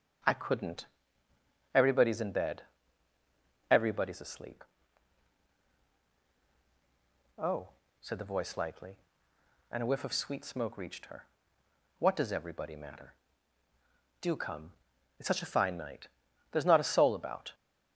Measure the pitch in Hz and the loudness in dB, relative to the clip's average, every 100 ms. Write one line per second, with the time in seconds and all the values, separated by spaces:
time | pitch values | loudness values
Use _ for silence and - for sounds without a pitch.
0 | _ _ - 123 - 120 95 82 - _ | _ _ 0 0 -2 -2 -2 -8 -14 _
1 | _ _ _ _ _ _ _ 135 135 131 | _ _ _ _ _ _ _ 4 6 6
2 | 117 104 107 95 82 - - _ _ _ | 4 4 -2 0 -2 -4 -14 _ _ _
3 | _ _ _ _ _ _ _ 123 110 104 | _ _ _ _ _ _ _ 4 4 0
4 | 95 87 - - - - - _ _ _ | -4 -4 -12 -14 -14 -16 -20 _ _ _
5 | _ _ _ _ _ _ _ _ _ _ | _ _ _ _ _ _ _ _ _ _
6 | _ _ _ _ _ _ _ _ _ _ | _ _ _ _ _ _ _ _ _ _
7 | _ _ _ - 170 160 92 _ _ _ | _ _ _ -4 -2 -2 -6 _ _ _
8 | - 101 98 98 85 - 82 - 95 98 | -8 -8 -2 -2 -2 -4 -4 -6 -16 -16
9 | _ _ _ _ _ _ _ 120 120 131 | _ _ _ _ _ _ _ -4 0 0
10 | - - - 139 - 131 113 - 90 - | -2 -4 -4 -8 -8 -4 -4 -4 -8 -10
11 | - - - _ _ _ _ _ _ _ | -14 -16 -18 _ _ _ _ _ _ _
12 | 180 185 113 95 82 78 78 76 73 69 | 2 2 -2 -2 -4 -8 -8 -8 -12 -14
13 | 71 _ _ _ _ _ _ _ _ _ | -20 _ _ _ _ _ _ _ _ _
14 | _ _ 175 147 - 78 80 - _ _ | _ _ -2 -2 -4 -6 -10 -20 _ _
15 | _ _ - 185 160 123 95 87 73 65 | _ _ -2 -2 0 2 2 -2 -8 -12
16 | - _ _ _ _ 160 143 156 143 - | -18 _ _ _ _ 0 6 6 6 4
17 | 143 98 67 - - - _ _ _ | 4 4 -6 -10 -12 -18 _ _ _